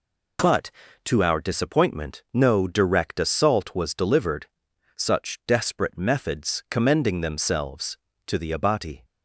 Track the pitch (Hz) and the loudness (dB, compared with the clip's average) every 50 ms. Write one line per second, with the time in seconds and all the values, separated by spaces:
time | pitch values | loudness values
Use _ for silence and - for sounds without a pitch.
0 | _ _ _ _ _ _ _ - - 180 139 87 - - _ - - - - _ | _ _ _ _ _ _ _ 2 2 4 4 2 0 -6 _ -20 -20 -20 -20 _
1 | _ - 127 110 92 85 82 78 78 95 87 - 92 87 - 151 175 - - 78 | _ 0 2 2 4 2 2 0 0 -4 -4 -4 -6 0 2 2 2 2 0 -6
2 | 76 69 - - _ _ - 117 135 127 113 98 92 90 85 104 98 90 92 90 | -8 -8 -10 -14 _ _ 0 2 4 4 4 4 2 2 2 2 4 4 4 2
3 | 82 _ - - 82 - - - 151 156 131 104 - - - 95 85 76 - - | 2 _ -4 -4 -2 -2 0 2 4 4 4 2 0 -2 -4 -4 -4 -4 -2 -2
4 | 92 95 131 156 107 85 73 71 - _ _ _ _ _ _ _ _ _ _ - | 0 2 2 2 2 0 -6 -6 -10 _ _ _ _ _ _ _ _ _ _ -8
5 | - - 101 - - - - _ _ - 120 117 - - - - 98 - _ - | -2 0 0 -2 -2 -8 -14 _ _ 0 0 0 0 -6 -4 -4 -4 -4 _ -4
6 | 90 110 139 139 - - 76 76 73 - - - _ _ - 117 113 131 151 160 | -2 -2 -2 -2 -4 -6 -8 -6 -6 -10 -10 -10 _ _ -2 0 2 2 2 2
7 | 139 107 90 87 82 80 78 76 - - 87 78 73 67 69 - - - - _ | 0 0 -2 -2 -4 -4 -4 -4 -4 -2 -2 -2 -4 -8 -10 -10 -10 -12 -12 _
8 | _ _ _ _ _ - - 87 82 78 80 76 - 101 107 104 - 82 69 - | _ _ _ _ _ -6 -6 -4 -4 -4 -4 -2 0 0 -2 -2 -6 -12 -12 -14
9 | _ _ _ _ | _ _ _ _